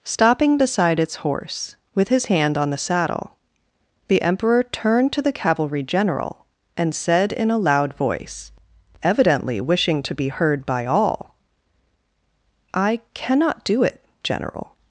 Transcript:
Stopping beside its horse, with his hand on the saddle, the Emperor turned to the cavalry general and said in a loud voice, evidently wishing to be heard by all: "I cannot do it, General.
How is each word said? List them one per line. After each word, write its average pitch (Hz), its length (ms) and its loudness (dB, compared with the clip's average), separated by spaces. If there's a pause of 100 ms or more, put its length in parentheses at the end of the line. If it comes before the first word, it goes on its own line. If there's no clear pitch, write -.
Stopping 254 540 2
beside 175 420 2
its 160 160 -2
horse, - 600 -6 (180)
with 196 160 2
his 254 160 2
hand 151 320 2
on 147 120 0
the 143 80 -2
saddle, - 600 -4 (720)
the 190 140 2
Emperor 220 420 2
turned 247 500 0
to 294 80 -2
the 277 100 0
cavalry 151 520 -2
general 175 640 -2 (300)
and 165 200 -2
said 185 360 0
in 220 200 -2
a 226 60 0
loud 143 360 2
voice, - 580 -4 (520)
evidently 151 580 2
wishing 156 420 0
to - 120 -6
be 135 140 -4
heard 143 360 -2
by 123 200 -4
all: 165 500 -2 (1400)
"I 214 280 0 (120)
cannot 285 500 0
do 226 200 0
it, - 180 -2 (220)
General. - 520 -8 (160)